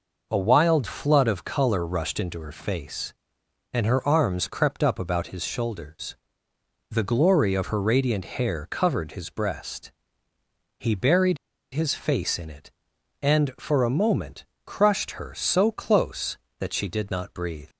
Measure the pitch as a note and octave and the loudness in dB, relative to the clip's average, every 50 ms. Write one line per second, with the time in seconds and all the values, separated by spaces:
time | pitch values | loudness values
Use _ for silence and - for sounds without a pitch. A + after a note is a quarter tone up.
0 | _ _ _ _ _ _ A2 G2+ F#2+ G#2 B2 D3 E3 E3+ E3 D3+ A2+ F#2 - - | _ _ _ _ _ _ -2 0 4 6 6 6 6 4 4 2 0 -2 -8 -4
1 | - C#3+ D3+ C#3+ B2+ A#2 G2+ - - - - - C#3 B2 G#2 F2+ E2+ E2+ F2 E2+ | 2 4 4 6 6 4 2 0 -4 -6 0 2 2 2 2 0 0 0 -2 -2
2 | D#2+ - - - G2 F2+ E2+ E2 D#2 D2+ D2+ - - - F#2+ E2 C#2+ - - - | -2 -2 -4 -4 -4 -4 -4 -6 -8 -10 -12 -6 -4 -4 -4 -4 -6 -8 -10 -10
3 | - - _ _ _ _ _ _ _ _ _ _ _ _ - A#2+ G#2 G#2+ B2 C3 | -10 -12 _ _ _ _ _ _ _ _ _ _ _ _ -2 0 2 2 2 2
4 | - C#3 D3+ D#3+ C3+ G2+ F2+ F2+ - - - - D#3 C#3+ - - D3+ C3 - - | 2 2 2 4 2 2 0 -2 -4 -6 -2 0 0 0 2 2 0 0 0 -2
5 | F#2 F2+ F2 F2 E2+ - - F#2 - - - - A#2 A#2+ G#2+ F2 D2+ D2+ D#2 - | -2 -2 -2 -2 -2 -4 -8 -10 -8 -8 -6 -4 -4 -4 -4 -8 -10 -12 -12 -14
6 | - - - _ _ _ _ _ _ _ _ _ _ _ _ _ _ _ A2 A2+ | -14 -14 -14 _ _ _ _ _ _ _ _ _ _ _ _ _ _ _ -2 -2
7 | G#2+ G2+ A#2+ A#2+ D3+ F#3 G3 D#3+ A2+ G2 F#2+ F#2+ F#2 - A2 G#2 G2 G#2+ A#2 C3+ | 0 2 2 4 4 6 6 6 4 4 2 0 0 0 -2 0 2 2 2 2
8 | C3 B2+ A2 G2 F2+ - - - B2+ A2 F2 D2+ D#2 - - - F#3 F3 C#3+ G2+ | 2 2 0 -2 -4 -6 -4 -2 -2 -2 -2 -4 -6 -8 -4 0 0 0 2 0
9 | D#2+ D2+ - F#2+ F2 - _ - G#2+ G2+ D#2 D2 - - - - - - _ _ | -4 -4 -8 -10 -10 -8 _ -4 -2 -2 -4 -6 -10 -12 -14 -14 -16 -20 _ _
10 | _ _ _ _ _ _ _ _ _ _ _ _ _ _ _ _ - A#2 G#2+ F#2+ | _ _ _ _ _ _ _ _ _ _ _ _ _ _ _ _ -2 -2 -2 2
11 | - C3 E3 F#3 F#3 F#3 F3 - _ _ _ _ _ _ - C#3+ D#3+ D3 - - | 2 2 2 4 2 2 0 -2 _ _ _ _ _ _ -4 -4 -2 -2 -4 -4
12 | - - C#3 G2+ E2+ - - - E2 D#2 D2+ D2 _ - _ _ _ _ _ _ | -2 -2 -2 0 -2 -4 -6 -6 -8 -10 -12 -14 _ -20 _ _ _ _ _ _
13 | _ _ _ _ - C#3+ D3+ D#3 D3 C3+ - - - - D3+ C3+ B2 A#2 B2+ D#3+ | _ _ _ _ 0 2 2 2 2 0 -2 -10 -2 0 2 2 2 2 2 2
14 | G#3 A3+ F#3 A2 D#2+ C#2 - - - _ _ _ _ - - - G#3 G#3 G3 - | 2 2 2 0 -2 -6 -12 -16 -20 _ _ _ _ -18 0 4 4 4 4 2
15 | - - - - - - - - - - - F3 G3+ A3+ - - - - A3 F3 | -4 -8 -8 -10 -10 -10 -10 -6 -4 0 2 2 2 2 0 -4 0 4 4 4
16 | F#2 - - - - - - _ _ _ _ _ F#2+ F#2 - - G#2 F2+ - G#2+ | 4 0 -4 -8 -8 -8 -10 _ _ _ _ _ -6 -4 -4 -4 -4 -2 -2 -4
17 | G#2 G2+ F#2+ F#2 F2+ F2 _ - F2 F2 D#2+ D2+ D2 - _ | -2 -2 -4 -6 -6 -6 _ -4 -4 -4 -4 -6 -12 -14 _